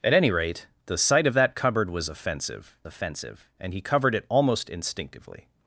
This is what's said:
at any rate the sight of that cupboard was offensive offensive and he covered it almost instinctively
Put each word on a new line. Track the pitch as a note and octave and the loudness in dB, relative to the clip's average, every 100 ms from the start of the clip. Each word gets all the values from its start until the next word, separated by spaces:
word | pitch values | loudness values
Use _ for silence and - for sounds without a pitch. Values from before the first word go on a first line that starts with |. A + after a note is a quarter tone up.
at | - | 4
any | E3 D3 | 4 4
rate | F2 E2 E2+ - _ - | 2 -2 -6 -14 _ -6
the | F2 | -2
sight | - C#3+ D3+ | 4 4 4
of | |
that | B2 B2+ | 4 2
cupboard | - C3 A2+ F#2+ | 2 0 0 -2
was | F2 D#2+ | -4 -6
offensive | D#2 - D2 - G#1 - _ D#2+ | -6 -6 -6 -8 -12 -16 _ -18
offensive | - F2 C#2+ A#1 G#1 _ _ | -8 -8 -8 -12 -16 _ _
and | F#2+ | -8
he | F#2+ | -8
covered | - C#3+ C3 | 0 2 2
it | A2 - | 0 0
almost | B2+ C#3 A2+ - | 2 2 0 -4
instinctively | F2 - - C#2+ - - - _ _ | -8 -8 -8 -12 -14 -18 -20 _ _